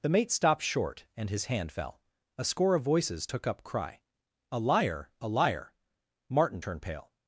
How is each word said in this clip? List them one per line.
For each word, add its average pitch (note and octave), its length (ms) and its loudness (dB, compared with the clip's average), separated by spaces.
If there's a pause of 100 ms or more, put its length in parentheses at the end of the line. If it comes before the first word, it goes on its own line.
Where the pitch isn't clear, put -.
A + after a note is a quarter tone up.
The D3 80 0
mate G#3 220 4
stopped D#3 320 4
short - 420 -2 (100)
and G#2+ 140 -4
his G2+ 160 -2
hand F#2+ 260 -2
fell. - 320 -8 (360)
A B2+ 80 -6
score F#3 300 2
of C#3+ 80 2
voices C#3 440 0
took - 220 -6
up A#2 160 -4
cry - 400 -6 (480)
"A B2 80 -2
liar! A2+ 520 2 (100)
A A#2 60 -6
liar!" A2 460 0 (560)
Martin C3+ 320 2
turned E2 240 -6
pale. D2+ 300 -8 (160)